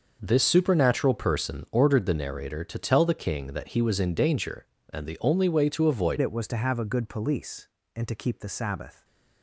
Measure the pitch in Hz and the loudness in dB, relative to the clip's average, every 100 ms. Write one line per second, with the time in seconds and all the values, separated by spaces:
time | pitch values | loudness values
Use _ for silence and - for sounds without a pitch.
0 | _ _ 95 120 - 165 170 170 131 - | _ _ 2 2 6 4 4 4 4 4
1 | 135 120 - 76 - 73 76 117 143 135 | 2 2 0 -2 -4 -8 -2 2 4 4
2 | 95 80 69 69 69 76 85 - - 135 | 2 -2 -2 -6 -6 -6 -6 -8 2 2
3 | 165 165 - 73 67 71 - 117 117 95 | 4 0 -2 -4 -4 -8 -4 -2 0 0
4 | 90 82 151 147 - - _ _ - 76 | 0 2 0 0 -4 -10 _ _ -12 -10
5 | 73 78 123 185 185 160 147 - 160 120 | -8 -2 0 2 2 2 0 2 0 2
6 | 85 - 131 117 110 113 127 120 107 123 | 0 0 -2 -2 -4 -4 -2 -2 -2 -2
7 | 113 110 120 127 - - - _ _ - | -2 -4 -2 -4 -6 -16 -18 _ _ -8
8 | 117 113 127 - 101 - 110 95 65 _ | -6 -4 -4 -4 -10 -6 -4 -6 -8 _
9 | _ _ _ _ | _ _ _ _